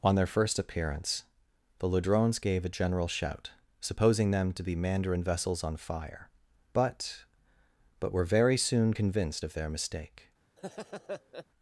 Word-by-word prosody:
On 95 0 +6
their 95 -2 +4
first 110 +3 +2
appearance, 85 -4 -3 0.5
the 95 - -2
Ladrones 105 +6 +3
gave 95 -2 -1
a - - -2
general 90 -1 -1
shout, 80 - -4 0.3
supposing 110 -2 +3
them 95 -2 +1
to 90 - -8
be 90 -1 -3
Mandarin 90 0 -1
vessels 90 0 -1
on 80 -1 -4
fire, 80 -1 -10 0.4
but - - -1 0.7
but - - -3
were 90 -1 +1
very 115 +8 +5
soon 115 -3 +3
convinced 100 -8 -1
of 80 - -7
their 80 0 -5
mistake. 80 0 -6
90 Hz, 140 wpm, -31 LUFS, 85-105 Hz, 0.7 s, On